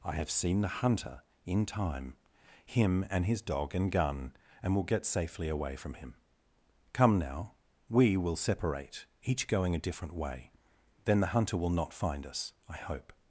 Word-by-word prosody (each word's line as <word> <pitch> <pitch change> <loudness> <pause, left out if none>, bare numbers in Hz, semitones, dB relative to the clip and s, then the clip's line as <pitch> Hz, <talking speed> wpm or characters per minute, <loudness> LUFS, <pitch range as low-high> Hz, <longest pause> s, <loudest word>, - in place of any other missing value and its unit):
"I - - -4
have 75 -1 -3
seen 90 +7 +3
the 105 - +1
hunter 115 +3 0 0.2
in 100 +4 +2
time 70 -11 -5 0.5
him 95 -6 +3
and 90 -2 +1
his 110 0 +1
dog 70 +2 -3
and 95 +1 +1
gun 70 -7 0 0.3
and 95 +1 +2
will 100 - +2
get 85 - 0
safely 85 -1 -1
away 75 -3 -3
from - - -10
him. - - -15 0.8
Come 120 -6 +7
now, 70 -5 -6 0.4
we 115 -3 +7
will 90 -3 0
separate, 70 -3 -2 0.2
each 130 -1 0
going 90 -5 +2
a - - -1
different - - -6
way; 70 -7 -7 0.5
then 105 -1 +5
the 95 - +3
hunter 105 0 +2
will 85 0 0
not 85 -3 0
find 70 -1 -3
us, - - -5 0.2
I - - -9
hope." - - -9
90 Hz, 175 wpm, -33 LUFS, 75-100 Hz, 0.8 s, Come